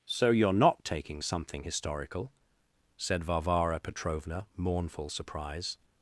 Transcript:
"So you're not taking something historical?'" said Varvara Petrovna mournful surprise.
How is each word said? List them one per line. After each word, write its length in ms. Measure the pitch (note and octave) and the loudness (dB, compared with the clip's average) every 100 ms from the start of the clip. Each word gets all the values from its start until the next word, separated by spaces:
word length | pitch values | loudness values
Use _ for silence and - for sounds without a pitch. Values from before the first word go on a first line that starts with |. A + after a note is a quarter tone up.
"So 260 | - - A#2+ | -6 4 6
you're 220 | A#2 G#2 | 6 6
not 300 | F#2+ D#3+ - | 8 6 4
taking 400 | - D#2+ - D2+ | -6 -6 -6 -8
something 420 | - E2+ D2+ C#2+ | -4 -4 -4 -8
historical?'" 720 | E2+ - D#2 D2 C#2+ F2+ C3 _ _ _ _ _ _ _ | -6 -6 -4 -6 -6 -8 -8 _ _ _ _ _ _ _
said 260 | - F2+ | -2 -2
Varvara 560 | D#2+ E2 E2 E2+ E2+ E2 | 2 0 2 2 2 0
Petrovna 680 | - - E2+ D#2 E2 F2 G2+ - | -6 -6 -4 -4 -4 -8 -8 -4
mournful 540 | F2+ F2 F2 - D2 | 0 0 -2 -6 -8
surprise. 680 | - D#2 D#2 D2 D#2 - - _ _ | -8 -8 -6 -6 -6 -8 -10 _ _